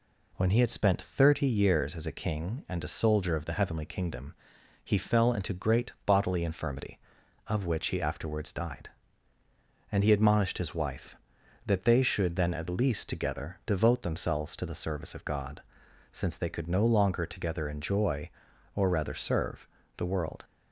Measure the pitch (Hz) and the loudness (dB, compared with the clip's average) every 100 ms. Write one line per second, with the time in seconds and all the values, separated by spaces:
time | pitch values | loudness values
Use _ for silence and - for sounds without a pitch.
0 | _ _ _ - 95 107 120 - 101 90 | _ _ _ -2 2 4 2 2 2 2
1 | - - 139 143 139 107 101 80 71 80 | -4 4 4 4 0 2 4 4 0 -4
2 | 80 - 92 78 85 127 - 87 82 - | -6 -4 -4 -2 -4 -6 -6 -4 -4 0
3 | 113 107 90 80 80 82 95 80 78 - | 2 2 2 -2 -2 -2 -2 -2 -4 -4
4 | 90 64 69 - _ - _ _ - 101 | -4 -4 -10 -14 _ -20 _ _ -2 -2
5 | - 117 117 110 - 92 110 117 123 - | 2 2 2 0 -4 -2 2 2 0 -8
6 | - 98 92 90 85 78 73 67 - - | 2 2 2 0 -2 -2 -4 -4 -8 -14
7 | _ _ _ _ - 107 92 80 - 92 | _ _ _ _ -4 -2 0 -2 0 -2
8 | 78 - 78 76 76 - 82 67 - _ | -2 -4 -6 -6 -6 -6 -6 -8 -14 _
9 | _ _ _ _ _ _ _ _ _ 101 | _ _ _ _ _ _ _ _ _ 2
10 | 101 101 107 107 95 - 87 82 73 67 | 4 6 6 4 2 -2 -4 -2 -4 -4
11 | - - _ _ _ - - 95 - 120 | -16 -20 _ _ _ -14 -2 0 4 4
12 | 127 - 90 85 87 78 82 92 135 110 | 2 0 0 2 0 0 -4 0 0 0
13 | - 82 69 - 78 - - 95 113 123 | -4 -4 -4 -4 -8 -10 -4 4 4 4
14 | 87 78 - 76 78 - 82 78 80 76 | 0 0 0 0 -2 -6 -6 -4 -4 -4
15 | 76 80 - 71 67 78 - - - - | -6 -8 -4 -4 -4 -12 -18 -20 -20 -20
16 | _ - 92 - 85 - 82 90 117 110 | _ -2 -2 -2 -4 -4 -2 2 4 4
17 | 101 90 82 - 85 80 73 73 - 101 | 2 0 -4 -4 -4 -2 -4 -4 -2 0
18 | 101 73 76 - _ _ _ - 95 85 | 0 -2 -6 -14 _ _ _ -2 0 2
19 | 73 71 - 120 62 - - _ _ - | -2 -4 -2 0 -2 -6 -18 _ _ -6
20 | 90 92 82 - - _ _ | -2 -2 -2 -6 -16 _ _